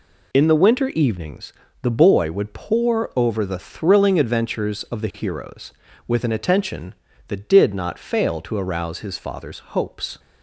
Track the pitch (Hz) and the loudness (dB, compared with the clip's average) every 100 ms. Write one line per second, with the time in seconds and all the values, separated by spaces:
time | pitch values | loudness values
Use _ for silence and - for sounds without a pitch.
0 | _ _ _ 135 160 160 196 247 262 160 | _ _ _ 2 4 6 4 4 -2 2
1 | 135 90 78 - - _ _ _ 127 117 | 0 0 -8 -12 -18 _ _ _ -4 4
2 | 175 135 80 90 104 - - 233 240 226 | 6 6 0 -4 -6 -10 -4 0 0 0
3 | - - 120 110 98 92 - - - 202 | -2 0 0 0 -4 -4 -8 -4 2 4
4 | 202 185 120 117 117 - 104 104 - 110 | 4 2 2 0 -2 -2 -4 -4 -8 -6
5 | 107 - 104 78 - - - _ _ - | -6 -4 -6 -6 -10 -16 -20 _ _ -20
6 | - 120 113 110 - 196 - 78 85 - | -4 -2 0 -2 2 0 0 -8 -10 -14
7 | _ _ - 98 101 196 131 92 87 - | _ _ -10 -10 4 6 6 0 -4 -6
8 | - 226 139 82 - 107 92 85 85 85 | -6 -2 -2 -2 -6 -6 -4 -4 -4 -6
9 | 104 92 - 71 76 - - 190 - - | -10 -8 -10 -10 -12 -16 -6 -4 -4 -8
10 | - - _ _ | -12 -12 _ _